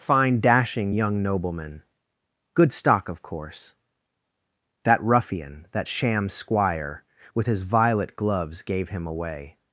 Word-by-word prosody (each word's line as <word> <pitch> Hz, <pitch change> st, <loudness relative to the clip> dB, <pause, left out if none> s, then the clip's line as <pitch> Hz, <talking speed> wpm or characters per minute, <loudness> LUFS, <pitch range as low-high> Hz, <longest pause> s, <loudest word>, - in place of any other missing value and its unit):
Fine 135 Hz, -3 st, +3 dB
dashing 120 Hz, -3 st, +3 dB
young 105 Hz, -1 st, 0 dB
nobleman. 85 Hz, -6 st, -5 dB, 0.7 s
Good 170 Hz, -5 st, +6 dB
stock, -, -, +2 dB
of -, -, -9 dB
course. 75 Hz, -2 st, -12 dB, 1.1 s
That 115 Hz, -1 st, +5 dB
ruffian, 90 Hz, -10 st, 0 dB
that -, -, -3 dB
sham 105 Hz, -4 st, 0 dB
squire, 90 Hz, -8 st, -2 dB, 0.3 s
with 115 Hz, -1 st, -2 dB
his 110 Hz, -6 st, -1 dB
violet 110 Hz, +1 st, +1 dB
gloves 90 Hz, -6 st, -3 dB
gave 95 Hz, -2 st, -4 dB
him 85 Hz, -3 st, -7 dB
away. 80 Hz, -3 st, -8 dB
100 Hz, 125 wpm, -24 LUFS, 85-115 Hz, 1.1 s, Good